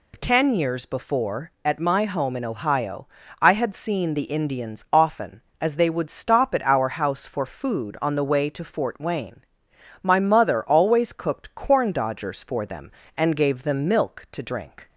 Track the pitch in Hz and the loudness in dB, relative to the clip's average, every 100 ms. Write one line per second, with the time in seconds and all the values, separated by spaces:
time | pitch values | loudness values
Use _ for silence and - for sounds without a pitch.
0 | _ - - 247 277 214 135 127 - 131 | _ -8 0 2 2 2 0 -4 -6 -8
1 | - 139 107 110 165 _ 151 151 170 185 | -4 -2 -2 -6 -10 _ -4 -2 0 0
2 | 214 185 135 127 117 110 151 139 107 92 | 0 -2 -4 -4 -6 -4 0 0 -2 -8
3 | - - - - 165 208 233 - 220 196 | -14 -20 -20 4 4 4 0 -2 -2 0
4 | 170 147 131 156 151 127 113 107 - 156 | 0 -2 -2 -2 -2 -4 -6 -10 2 4
5 | 160 - 98 107 _ _ 160 147 170 165 | 4 -2 -12 -12 _ _ -4 2 0 0
6 | 160 - - 226 254 - - 135 131 160 | -2 -4 2 2 2 0 2 2 2 0
7 | 147 139 - - 131 - 269 185 104 98 | -2 -2 -6 -6 -6 -4 -4 -2 -4 -4
8 | 147 147 143 143 147 147 160 - 127 - | -2 -2 0 0 0 -6 -10 -4 -4 -4
9 | 156 170 98 110 _ _ _ _ - - | -4 -4 -6 -16 _ _ _ _ -20 -8
10 | 185 185 196 220 202 117 - 156 196 233 | 2 2 6 4 4 2 4 4 6 4
11 | 240 - 165 - - - - 269 233 156 | 2 -2 -4 -6 -10 -14 2 2 4 0
12 | 113 110 98 - - 120 107 82 69 - | -2 -4 -6 -8 -4 -4 -4 -8 -12 -20
13 | - - 160 151 143 127 151 139 151 220 | -14 -2 0 2 0 0 -2 -2 0 0
14 | 131 - - - 120 123 78 - - | 0 -6 -12 -10 -6 -8 -8 -20 -20